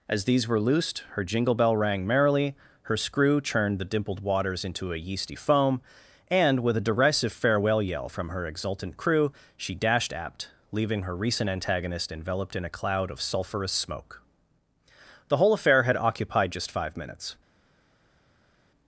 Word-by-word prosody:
As 105 -2 -1
these 125 -2 +3
were 115 -2 +2
loosed 140 +10 +1
her 105 - -3
jingle 115 +6 +1
bell 115 -1 +4
rang 100 -3 0
merrily, 140 +3 +3 0.3
her 110 - -1
screw 145 +5 +3
churned 105 -7 0
the 95 - -4
dimpled 100 0 -4
waters 95 -2 -1
into 90 0 -6
a 85 - -4
yeasty 95 +4 -6
foam, 135 -3 +3 0.5
and, 160 -8 +4
with 120 -1 +1
a - - 0
derisive 130 +2 +3
farewell 110 +1 +2
yell 90 -6 -4
from 85 - -7
her 90 0 -5
exultant 95 +3 -7
crew, 155 -4 +2 0.3
she - - -6
dashed - - +1
apt, - - -8 0.2
leaving 110 -1 -2
her 90 -1 -6
recent 110 +2 0
antagonist 90 -2 -3
enveloped 90 +4 -6
in 90 - -4
a 85 - -6
cloud 95 +1 -3
of - - -10
sulphurous 95 0 -3
smoke. - - -4 1.0
The - - +2
whole 200 +4 +6
affair 135 -10 +6
had 125 +1 +2
occupied 115 -2 0
just - - -5
five - - -5
minutes. - - -9
105 Hz, 160 wpm, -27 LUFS, 95-125 Hz, 1.0 s, whole